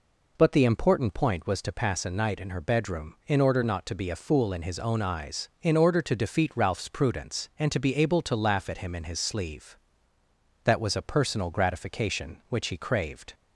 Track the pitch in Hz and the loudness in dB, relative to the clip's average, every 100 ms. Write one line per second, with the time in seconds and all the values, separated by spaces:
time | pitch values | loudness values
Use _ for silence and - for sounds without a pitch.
0 | _ _ _ - 160 151 123 113 - 190 | _ _ _ 4 6 6 4 4 4 2
1 | 117 - 135 87 - 98 - - 110 92 | 0 0 0 0 -2 -4 -4 -2 -2 -2
2 | 98 92 110 98 98 90 78 117 104 85 | -4 -2 -2 -4 -6 -6 0 0 0 -8
3 | 76 - - 143 135 127 117 95 - 95 | -8 -16 0 4 4 4 2 -2 -4 -4
4 | 92 82 - 147 110 90 82 82 117 113 | -4 -4 2 2 2 -2 -4 -4 -2 -2
5 | 98 82 76 - - _ 170 160 170 175 | -2 -4 -6 -10 -10 _ 2 4 4 4
6 | - 110 113 - 156 - 101 90 - - | 0 -2 0 0 0 2 0 0 -8 0
7 | 135 73 - - - _ 151 139 139 127 | 0 0 -8 -10 -10 _ -2 0 0 2
8 | 156 170 - 113 107 98 - 82 90 87 | 2 2 0 0 2 0 -2 -8 -6 -8
9 | 80 82 - 110 85 73 - - _ _ | -6 -6 -4 -4 -6 -8 -16 -20 _ _
10 | _ _ _ _ _ _ - 113 107 - | _ _ _ _ _ _ 0 2 0 -2
11 | - 151 131 113 87 85 92 90 95 - | 0 0 0 -2 -4 2 0 0 -10 -4
12 | 107 - 87 - _ 117 - 92 - 113 | -2 -2 -8 -14 _ -4 -4 -8 -2 -2
13 | 78 - - - _ | -2 -8 -18 -20 _